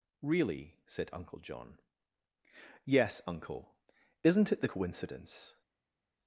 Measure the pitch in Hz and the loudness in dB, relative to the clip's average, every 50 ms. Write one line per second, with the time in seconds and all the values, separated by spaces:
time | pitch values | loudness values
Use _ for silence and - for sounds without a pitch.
0 | _ _ _ _ - 143 160 180 156 101 78 67 71 78 - _ _ - - - | _ _ _ _ -4 0 2 2 2 0 -2 -6 -10 -14 -20 _ _ -8 -6 -6
1 | 82 - - 85 87 - - 80 80 - - 60 60 58 - - _ _ _ _ | -4 -6 -6 -12 -12 -12 -14 -14 -12 -12 -12 -12 -12 -16 -20 -20 _ _ _ _
2 | _ _ _ _ _ _ _ _ _ - - - - - - - _ 135 135 131 | _ _ _ _ _ _ _ _ _ -20 -20 -20 -20 -20 -20 -14 _ 4 6 6
3 | 117 101 - - - 92 87 80 - - 65 64 - - _ _ _ _ _ _ | 6 6 2 0 0 -4 -8 -6 -8 -10 -10 -10 -10 -16 _ _ _ _ _ _
4 | _ _ _ _ - 160 175 208 208 - 208 - - 120 - 90 95 87 - - | _ _ _ _ 4 6 6 6 4 4 2 0 0 -4 -2 -2 -4 -2 -2 -4
5 | - - 67 64 - - - - - - - _ _ _ _ _ _ _ _ _ | -6 -6 -8 -10 -6 -4 -2 -2 -2 -4 -6 _ _ _ _ _ _ _ _ _
6 | _ _ _ _ _ | _ _ _ _ _